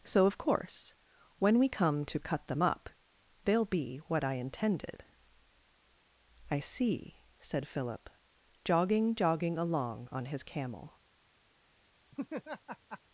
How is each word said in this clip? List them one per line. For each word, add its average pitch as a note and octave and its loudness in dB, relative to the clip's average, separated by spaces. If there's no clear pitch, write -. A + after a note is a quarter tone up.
So, F#3+ 6
of G3 4
course, - -2
when G#3+ 6
we C4 4
come D3 2
to - -4
cut - -4
them C3+ 0
up - 0
they'll G#3+ 2
be C3+ -2
what D#3+ 0
I C3+ -2
intended.' C3+ -2
'I D3 0
see,' - -2
said C#3+ -4
Philip, B2 -6
jogging G#3+ 2
jogging E3 0
along B2 -2
on B2 -4
his C#3 -6
camel. B2+ -8